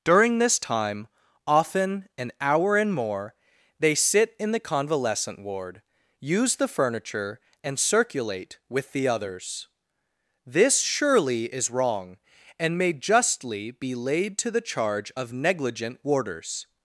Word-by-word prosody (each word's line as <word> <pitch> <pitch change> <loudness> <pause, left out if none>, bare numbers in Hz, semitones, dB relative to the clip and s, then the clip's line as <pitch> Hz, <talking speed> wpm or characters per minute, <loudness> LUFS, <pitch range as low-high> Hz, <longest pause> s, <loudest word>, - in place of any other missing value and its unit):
During 225 +8 +6
this 240 0 +5
time, 105 -2 -3 0.4
often 190 +6 +1
an 125 -2 -7
hour 155 +9 +3
and 210 -1 +3
more, 105 - -4 0.4
they 155 -1 +4
sit 210 +9 +4
in 215 +1 -2
the 230 - 0
convalescent 140 - -2
ward, 95 -2 -10 0.4
use 215 - +2
the 275 -3 -1
furniture, 110 -3 -3 0.2
and 140 -1 -6
circulate 125 - 0
with 135 +3 -4
the 135 -1 0
others. 105 -6 -4 0.8
This 255 - +5
surely 130 - +2
is 125 -1 -1
wrong, 110 -8 -2 0.4
and 165 +1 -1
may 180 -2 +2
justly 130 - +1
be 130 0 -7
laid 155 - -2
to 235 - -1
the 235 +1 0
charge 105 - -3
of 125 -2 -7
negligent 125 -6 -2
warders! 135 - -3
135 Hz, 130 wpm, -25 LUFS, -, 0.8 s, During